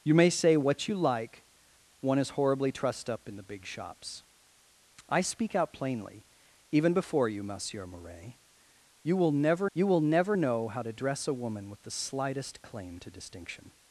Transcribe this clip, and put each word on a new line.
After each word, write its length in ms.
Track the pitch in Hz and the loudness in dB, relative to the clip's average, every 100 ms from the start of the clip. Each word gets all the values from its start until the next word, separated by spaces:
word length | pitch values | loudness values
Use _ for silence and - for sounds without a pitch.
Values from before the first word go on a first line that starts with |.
You 120 | 151 | 6
may 140 | 160 170 | 6 6
say 280 | - 170 156 | 6 4 6
what 300 | 139 139 - | 4 0 -2
you 80 | |
like, 480 | 202 151 120 117 - _ _ _ _ _ _ | 0 0 0 -6 -14 _ _ _ _ _ _
one 180 | 135 139 | 0 2
is 140 | 131 | 0
horribly 400 | - 139 135 135 | 0 0 2 -2
trussed 380 | - 131 - - | -2 -4 -4 -8
up 200 | 113 - | -8 -10
in 60 | |
the 80 | 104 | -16
big 220 | 98 104 | -14 -14
shops. 580 | 90 - 92 - - - _ _ _ _ _ _ _ - - | -12 -12 -12 -14 -16 -16 _ _ _ _ _ _ _ -20 -2
I 140 | 156 | -2
speak 320 | 185 - 220 | -2 -4 -2
out 200 | 190 160 | -2 -2
plainly, 520 | - 135 120 98 101 - _ _ _ _ | -4 -4 -4 -8 -16 -20 _ _ _ _
even 220 | 151 165 | 2 4
before 360 | 180 - 156 117 | 2 2 2 2
you, 140 | 101 | 0
Monsieur 420 | 101 95 - 107 | -6 -8 -10 -10
Mouret; 520 | 90 87 85 87 101 - _ _ _ _ _ _ | -12 -14 -14 -14 -16 -18 _ _ _ _ _ _
you 120 | 156 | -2
will 160 | 190 170 | 2 4
never 380 | 143 151 170 196 | 4 4 2 0
you 120 | 160 | 2
will 160 | 196 175 | 4 4
never 360 | 151 160 185 | 6 4 4
know 320 | 208 139 117 113 | 2 2 0 -2
how 160 | 113 | -4
to 80 | 113 | -6
dress 360 | 113 131 139 - | -4 -4 -2 -4
a 60 | |
woman 360 | 131 120 104 101 | -4 -4 -6 -10
with 140 | 101 | -14
the 80 | - | -12
slightest 720 | - - 135 135 135 127 - | -10 -6 -4 -4 -4 -8 -14
claim 380 | - 113 90 87 | -14 -12 -12 -12
to 120 | - | -14
distinction." 600 | 92 - 95 87 - - _ _ | -16 -16 -14 -14 -16 -20 _ _